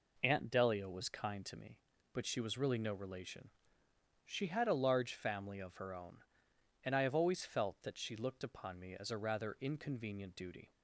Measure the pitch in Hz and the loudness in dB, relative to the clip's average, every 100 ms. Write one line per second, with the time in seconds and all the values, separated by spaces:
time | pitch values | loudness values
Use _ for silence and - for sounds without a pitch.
0 | _ - 127 147 117 123 120 104 95 90 | _ -2 2 4 4 6 6 4 -2 -4
1 | - - 107 101 92 104 107 113 _ _ | -6 -4 -4 -4 -8 -10 -12 -18 _ _
2 | _ - - 127 113 120 139 120 110 98 | _ -4 -2 -2 -2 0 2 2 2 -2
3 | 98 92 87 - - _ _ _ _ _ | -4 -6 -8 -12 -14 _ _ _ _ _
4 | _ _ - - 190 196 233 151 131 127 | _ _ -8 -2 0 2 4 6 6 6
5 | 123 - 113 101 98 98 92 - 95 90 | 4 -2 -2 -2 -4 -6 -8 -8 -6 -6
6 | 90 87 - _ _ _ _ _ 131 135 | -8 -16 -20 _ _ _ _ _ 0 2
7 | 135 147 175 185 - 131 101 - - - | 4 4 4 2 -2 0 0 -2 -10 -6
8 | - 110 127 127 127 - 98 90 92 92 | -6 -2 -4 -2 -8 -6 -8 -8 -10 -8
9 | 104 110 110 110 107 - 135 147 - 127 | -4 -2 0 0 -2 -2 -4 -2 -4 -4
10 | 110 101 98 - 92 87 - _ | -4 -6 -8 -8 -8 -8 -16 _